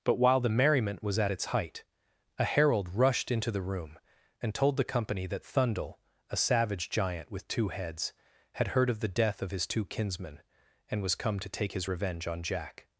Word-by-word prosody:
But - - +4
while 125 +1 +6
the 120 -1 +1
merriment 115 - +3
was 105 0 0
at 100 -2 +2
its 95 - -1
height, - - -3 0.5
a - - +2
herald 120 -11 +4
rushed 125 +5 +3
into 115 -1 0
the 100 -2 -2
room 85 -5 -6 0.4
and 110 -1 -3
told 140 -1 +3
the - - +4
company 105 -6 -2
that 100 +1 -5
Thundel, 130 -5 -1 0.3
a - - -4
savage 105 -7 +2
giant 90 -7 -2
with - - -9
two 110 -4 0
heads, 85 -4 -4 0.4
had - - 0
heard 130 -1 +3
of 110 -3 -1
the 110 - 0
death 105 +2 +1
of 95 - -4
his 95 -2 -1
two 110 -3 -1
kinsmen, 90 -9 -5 0.5
and 105 - -1
was 95 -2 +2
come 105 -3 -2
to 100 0 -7
take 100 -1 -3
his 95 0 -3
revenge 90 -2 -3
on 85 0 -4
Jack. - - -5
100 Hz, 205 wpm, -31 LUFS, 95-115 Hz, 0.5 s, while